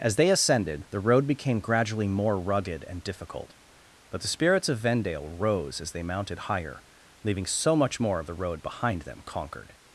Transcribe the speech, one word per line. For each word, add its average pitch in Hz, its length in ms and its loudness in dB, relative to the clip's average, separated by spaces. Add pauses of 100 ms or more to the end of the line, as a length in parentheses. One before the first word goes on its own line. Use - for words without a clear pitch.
As 107 160 2
they 160 140 6
ascended, 101 640 2
the 104 80 -2
road 123 260 6
became 135 320 0
gradually 110 480 0
more 101 320 2
rugged 92 500 -2
and 90 140 -10
difficult. - 540 -10 (540)
But 92 100 -6
the - 80 -4
spirits 180 400 2
of 135 100 0
Vendale 98 500 0
rose 85 520 -2
as 80 100 -8
they 85 140 -8
mounted 90 340 -4
higher, 82 460 -6 (400)
leaving 98 220 0
so - 280 2
much 143 240 2
more 101 220 0
of 76 80 -8
the 85 80 -8
road 85 280 -4
behind 98 420 -4
them 55 200 -14
conquered. - 520 -10 (180)